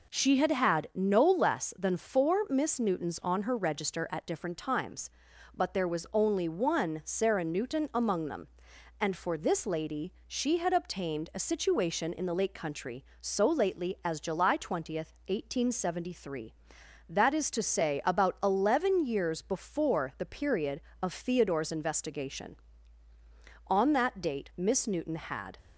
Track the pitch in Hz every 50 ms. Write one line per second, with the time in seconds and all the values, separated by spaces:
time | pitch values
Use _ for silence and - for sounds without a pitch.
0 | _ - - - - 262 277 262 294 311 311 247 247 208 170 156 151 - _ -
1 | 190 196 202 214 285 359 381 330 208 156 113 131 - - - - 175 190 180 170
2 | - - - 262 269 302 359 403 427 - 269 262 294 311 - - 233 208 180 -
3 | 175 175 170 - - 180 180 196 202 226 254 226 185 160 151 147 156 - - 170
4 | 165 - 160 165 _ - 165 - - 180 175 - - 262 254 196 135 90 - -
5 | - - _ - _ _ - - - - - - 185 180 - 196 185 175 170 165
6 | 165 - - 214 214 214 208 190 175 165 160 175 233 285 339 311 202 165 156 156
7 | - - - - 220 226 214 190 170 165 165 185 240 254 - 311 302 - - 247
8 | 240 220 185 165 160 143 104 85 80 - - - - - - - - - - -
9 | 214 196 185 - - 180 165 156 160 - 392 - - 220 175 156 156 156 156 147
10 | 156 185 - - - - - - - 277 330 339 339 370 370 349 349 - - 196
11 | 180 165 156 151 160 - - 190 - - 339 - - 392 370 254 185 165 - -
12 | 165 160 - - 185 185 170 180 196 190 - - - 151 147 - - 131 117 139
13 | - - - - - - - - 208 277 339 302 214 190 - - 180 180 190 -
14 | - 175 165 151 - 170 160 160 180 196 269 330 - - 196 175 160 - 156 156
15 | 156 - - - - - 190 220 - - - 254 240 247 233 - - 180 165 175
16 | 170 180 170 - - 147 139 127 113 113 - - - - - - - - - -
17 | - - 165 196 220 269 277 311 285 - - 233 196 - - 208 165 151 143 143
18 | - - 175 185 196 185 - - - 202 190 190 190 208 233 302 349 392 381 359
19 | 311 247 226 202 175 165 160 - - - 190 - - - - 285 302 285 208 156
20 | 131 135 - - 180 - - - 285 294 254 175 147 139 139 160 - - - -
21 | - 180 - - - 254 254 254 220 190 170 156 160 - 165 160 151 160 156 -
22 | - 160 135 147 135 139 - - - - - - - - - - - - - -
23 | - - - - - - - - - - - - - - 190 196 233 294 302 262
24 | 240 254 - 190 165 165 139 139 - - - - 180 208 269 - - 233 196 170
25 | - - 160 160 - - 143 110 98 92 95 - - - -